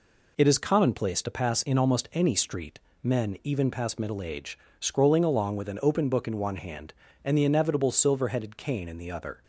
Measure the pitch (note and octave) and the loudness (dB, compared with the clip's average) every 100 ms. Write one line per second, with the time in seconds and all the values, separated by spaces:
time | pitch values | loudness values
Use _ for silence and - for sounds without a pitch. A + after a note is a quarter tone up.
0 | _ _ _ - C#3+ C#3 - G3+ D#3+ G#2 | _ _ _ 4 4 4 2 4 4 2
1 | G2+ E2+ - - B2 A#2 - C3 C3 B2 | -2 -2 -6 -2 -2 -2 0 2 4 2
2 | - E3 F3+ G2+ - F#2+ D#2 - _ _ | -2 0 0 0 -2 -6 -8 -14 _ _
3 | B2 B2+ G#2+ F#2+ D3 C#3 C3+ B2+ A#2 - | -2 0 -2 -6 -4 0 0 0 -6 -4
4 | G#2+ G2+ E2+ D2 - - - _ - - | -6 -4 -6 -8 -12 -16 -20 _ -4 2
5 | C#3+ D#3+ E3+ B2+ G2+ G#2 G2+ G2 C#3+ D3+ | 4 4 2 0 0 -2 -4 0 0 2
6 | C#3+ B2+ A#2 G#2+ G2+ F#2+ F#2 D2+ D2+ - | 0 0 -2 -4 -4 -4 -8 -12 -14 -20
7 | - _ C3+ D3 C#3+ D3+ D#3+ D3 C3+ - | -20 _ -2 2 2 2 2 2 2 4
8 | C#3+ C3+ B2 A#2+ G#2+ - - A#2+ E2+ E2 | 4 2 0 -2 -6 -10 -6 -6 -6 -10
9 | F2 F2 D2 - | -8 -8 -10 -12